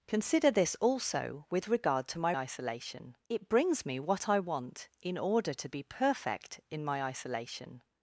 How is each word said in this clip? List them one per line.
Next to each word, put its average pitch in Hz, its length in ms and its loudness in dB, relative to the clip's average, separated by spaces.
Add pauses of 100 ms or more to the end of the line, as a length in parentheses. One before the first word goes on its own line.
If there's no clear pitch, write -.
Consider 294 440 4
this 180 240 2
also 147 720 0
with 180 180 -2
regard 147 420 2
to 165 100 -8
my 165 160 2
isolation: 127 800 -8 (120)
it - 180 -4
brings 302 380 4
me 131 140 -2
what 180 280 2
I 208 120 6
want 147 480 -6 (120)
in 180 160 -4
order 180 380 2
to - 140 -8
be 139 160 -6
perfect - 760 -2 (120)
in 151 120 -6
my 143 180 -2
isolation. 127 800 -6 (180)